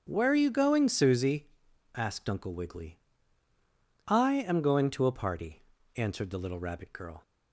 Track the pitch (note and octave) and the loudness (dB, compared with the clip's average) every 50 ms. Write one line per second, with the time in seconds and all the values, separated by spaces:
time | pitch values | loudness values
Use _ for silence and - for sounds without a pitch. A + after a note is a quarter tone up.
0 | _ - D3 G3 A#3+ C4 C#4+ D4 D4 C#4+ A3+ C4+ C#4 C#4+ D4 D4+ C#4+ B3 - - | _ -4 -2 0 2 4 4 4 2 2 2 2 2 4 4 4 4 2 4 4
1 | D3 C3 B2+ A#2+ B2+ C3+ D3 D3 - _ _ _ _ _ _ _ _ _ - - | 4 4 6 4 2 0 -2 -2 -8 _ _ _ _ _ _ _ _ _ -8 -6
2 | A2+ G#2 - - _ - G2+ F#2 - F#2+ F2 F2 F2 E2+ - F2 E2 D#2 D#2+ _ | -6 -4 -6 -6 _ -6 -6 -4 -6 -8 -8 -8 -8 -8 -10 -12 -14 -14 -16 _
3 | _ _ _ _ _ _ _ _ _ _ _ _ _ _ _ _ _ _ _ _ | _ _ _ _ _ _ _ _ _ _ _ _ _ _ _ _ _ _ _ _
4 | _ - G#3 A#3 B3+ C4+ C#4 C#4 A#3+ F3+ F3 E3+ D3 C#3+ C#3 C#3+ C#3 C3+ - - | _ 0 2 2 4 2 0 0 0 0 0 2 2 4 4 4 2 0 0 2
5 | B2+ C3 B2+ - - F#2+ F2 E2 E2+ D#2+ D2+ - - _ _ _ _ _ _ - | 0 0 0 0 -4 -4 -4 -4 -8 -12 -12 -18 -20 _ _ _ _ _ _ -4
6 | A2+ G#2 F#2+ - G#2+ F#2 G2 F#2 F2+ F#2 F2+ F2 F2 F2 E2+ D#2+ - - - - | -4 -4 -2 -4 -6 -6 -6 -6 -6 -6 -6 -6 -6 -8 -8 -8 -12 -18 -14 -14
7 | F#2 E2 D#2+ E2 _ _ _ _ _ _ | -14 -14 -14 -16 _ _ _ _ _ _